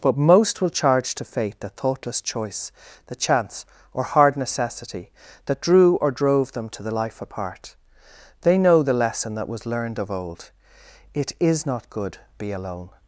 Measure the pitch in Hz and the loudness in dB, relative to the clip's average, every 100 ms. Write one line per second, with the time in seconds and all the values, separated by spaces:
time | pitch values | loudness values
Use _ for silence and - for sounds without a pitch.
0 | 143 127 151 185 220 - 180 - 143 131 | 0 2 6 6 4 -2 -4 0 2 2
1 | - - 123 - 107 - 101 - 135 131 | -2 -10 -8 -4 -4 -6 -12 -4 -4 -4
2 | 123 - - 117 107 - - _ - - | -8 -8 -8 -6 -8 -8 -14 _ -20 -20
3 | _ 123 - 135 107 - - _ _ 131 | _ -6 0 0 0 -12 -18 _ _ -6
4 | 127 151 143 139 127 - 120 - 95 95 | 0 4 4 4 -6 -4 -6 -6 -12 -12
5 | 92 _ - - - 139 - 185 180 180 | -14 _ -20 -14 -6 -4 4 6 6 4
6 | 147 127 139 139 131 127 113 - 107 110 | 0 2 2 2 0 -6 -10 -8 -4 -2
7 | 113 - 110 - 95 - - _ _ _ | -4 -6 -12 -6 -8 -8 -20 _ _ _
8 | - - - _ 170 185 185 165 139 123 | -20 -20 -20 _ 2 4 6 6 4 2
9 | 117 - 113 107 - 113 117 117 117 113 | 0 -2 -6 -6 -6 -6 -4 -4 -4 -6
10 | 98 95 90 85 - _ _ - - - | -4 -4 -6 -12 -18 _ _ -20 -20 -20
11 | - 147 139 - 165 160 151 120 _ 110 | -10 -6 -6 0 0 0 -2 -6 _ -8
12 | 98 - _ _ 104 98 92 90 87 _ | -6 -8 _ _ -8 -6 -8 -10 -12 _